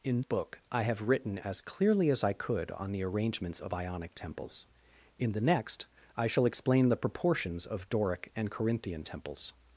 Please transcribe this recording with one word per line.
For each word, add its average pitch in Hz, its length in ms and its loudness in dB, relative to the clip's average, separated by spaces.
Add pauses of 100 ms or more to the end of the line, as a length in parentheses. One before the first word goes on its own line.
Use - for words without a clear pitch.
In 123 180 0
book 104 400 -2 (100)
I 120 120 0
have 107 260 0
written 110 300 2
as 95 240 -6
clearly 196 480 2
as 131 120 2
I 101 120 4
could 90 380 -2
on 98 200 -6
the 98 120 -2
arrangements 98 580 -2
of 92 120 -6
Ionic 90 400 -6
temples. - 520 -10 (520)
In 117 140 -2
the 104 80 -2
next 131 460 2 (300)
I 113 100 0
shall 123 200 4
explain 127 420 4
the 117 80 6
proportions 107 680 0
of 92 240 -6
Doric 101 460 0
and 110 160 -2
Corinthian 110 540 -2
temples. - 500 -6 (240)